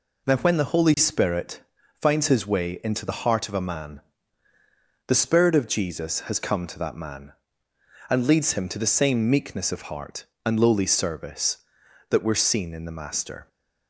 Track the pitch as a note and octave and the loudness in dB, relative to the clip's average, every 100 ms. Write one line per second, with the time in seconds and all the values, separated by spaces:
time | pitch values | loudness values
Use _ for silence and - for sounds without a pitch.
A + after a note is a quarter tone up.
0 | _ _ - C3 F3 E3+ C3+ E3+ E3 C#3+ | _ _ 0 2 4 2 2 4 4 4
1 | - - F#2 F2 - - _ _ _ _ | 2 2 0 0 -4 -14 _ _ _ _
2 | D3+ D3+ C#3+ B2+ G2+ G2 F2 F2 A2 G#2+ | 0 2 2 2 2 0 0 -4 -4 -4
3 | G2 - A#2+ A2+ - G2 F2+ E2 D#2 D2 | -6 -2 0 0 0 -4 -4 -6 -8 -14
4 | _ _ _ _ _ _ _ _ _ _ | _ _ _ _ _ _ _ _ _ _
5 | - B2+ - E3+ F3 D#3+ A#2 - F#2 E2 | 0 0 4 4 6 4 0 -2 -2 -4
6 | D#2+ - - G#2+ - F#2+ F2 D#2 D#2+ B1+ | -6 -6 -6 -6 -2 -2 -4 -6 -6 -6
7 | D#2 C#2 C#2 _ _ _ _ _ _ - | -10 -10 -16 _ _ _ _ _ _ -20
8 | - B2+ B2 D#3+ - - F#2 G2+ A2 - | -2 0 4 4 2 -2 -4 -4 -2 2
9 | C#3+ A#2+ A2+ C#3 - G2+ - F2+ - D2 | 2 2 2 2 0 -6 -6 -6 -8 -10
10 | C#2+ - - _ A2+ A2 A#2 G#2 F#2 - | -10 -14 -18 _ -2 4 4 4 2 0
11 | F2+ D#2 C#2+ - - - _ _ _ _ | -2 -4 -10 -6 -6 -6 _ _ _ _
12 | _ A2 G2 G#2+ - A2 F2 E2 E2 D#2+ | _ 0 2 0 0 -2 -4 -8 -8 -10
13 | D2+ - - - - _ _ _ | -8 -8 -8 -12 -16 _ _ _